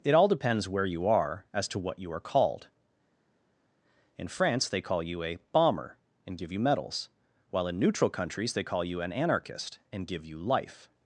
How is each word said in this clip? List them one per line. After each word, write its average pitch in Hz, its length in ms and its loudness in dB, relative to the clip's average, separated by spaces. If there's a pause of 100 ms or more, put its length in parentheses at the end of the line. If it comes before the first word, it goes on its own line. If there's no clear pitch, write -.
It 143 120 4
all 180 120 10
depends 117 400 2
where 98 180 0
you 87 220 0
are 92 460 2
as 101 160 0
to 107 100 -4
what 90 200 -4
you 90 120 -8
are 80 80 -4
called. 82 500 0 (1500)
In 92 100 -6
France 131 400 2
they 95 140 -2
call 87 220 0
you 85 180 -6
a 82 160 -4 (140)
"bomber" 127 460 2 (280)
and 92 120 -10
give 85 140 -8
you 98 80 -4
medals, - 500 -2 (420)
while 90 160 0
in 87 100 -4
neutral 131 320 2
countries 95 440 -4
they 98 100 -2
call 90 200 -2
you 87 160 -4
an 87 120 -4
anarchist - 680 -4 (140)
and 95 160 -8
give 82 180 -6
you 78 120 -12
"life." - 520 -4 (160)